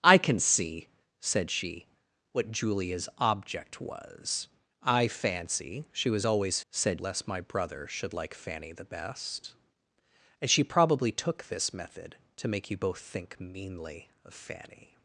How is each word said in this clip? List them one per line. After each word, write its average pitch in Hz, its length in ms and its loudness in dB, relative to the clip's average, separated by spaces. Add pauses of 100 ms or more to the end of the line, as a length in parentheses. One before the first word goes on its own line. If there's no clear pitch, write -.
"I 185 140 12
can 131 220 4
see," 82 480 0 (320)
said - 320 -2
she, 85 340 -6 (460)
"what 117 200 -2
Julia's 95 560 -2 (100)
object - 640 -2
was. - 680 -8 (340)
I 123 260 4
fancy 90 840 -4
she - 180 0
was 107 160 2
always 104 460 2
said 92 320 0
lest 95 280 -6
my 92 120 -4
brother 76 460 -4
should - 260 -6
like 82 220 -6
Fanny 80 380 -10
the 85 120 -14
best; - 680 -10 (880)
and 135 80 -2
she 147 140 6
probably 143 480 4
took - 320 -4
this - 280 -4
method 82 440 -12 (220)
to - 100 -4
make 104 220 -4
you 101 60 -2
both 92 240 -2
think - 400 -10
meanly 90 720 -10 (140)
of - 100 -20
Fanny." - 600 -16 (100)